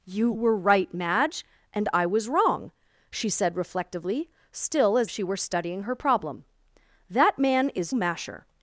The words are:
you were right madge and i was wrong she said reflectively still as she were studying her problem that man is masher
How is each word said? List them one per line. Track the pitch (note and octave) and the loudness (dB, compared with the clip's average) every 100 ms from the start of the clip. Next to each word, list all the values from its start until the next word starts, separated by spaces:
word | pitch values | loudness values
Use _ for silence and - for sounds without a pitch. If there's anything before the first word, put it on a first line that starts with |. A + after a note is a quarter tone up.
you | - G3 A#3 | -8 0 0
were | A3+ A#3 G#3+ | 2 0 2
right | F#3 G3+ F#3 | 4 4 2
madge | F3 E3+ F#3+ D#4 - - _ _ | -4 0 0 0 -4 -16 _ _
and | - G#3+ | -4 0
i | F3 F3 | 0 2
was | G#3+ A3 | 0 0
wrong | D#4+ G#4+ - - _ _ _ _ | 2 2 0 -8 _ _ _ _
she | - A3 | -4 -4
said | - F3+ | 0 -2
reflectively | F3 E3+ F#3 F3 F3 F3 B3 E4+ _ _ | -2 -4 -6 -6 -6 -4 -4 -6 _ _
still | - - D#4 G#3+ A#3+ | -10 -2 4 4 4
as | A3+ | 0
she | - | -4
were | F3+ G3 | -4 -4
studying | - F3 E3+ F#3 | -4 -4 -4 -6
her | G3+ B3+ | -6 -4
problem | C#4+ A#3+ D#3 A2 - _ _ _ _ _ _ | 0 0 -2 -10 -18 _ _ _ _ _ _
that | F#3+ F4+ - | 2 2 4
man | C4+ C4 C4+ | 2 4 2
is | - B3+ | -2 -2
masher | B3+ F3 E3 - F#2 _ _ | 0 -2 -4 -10 -14 _ _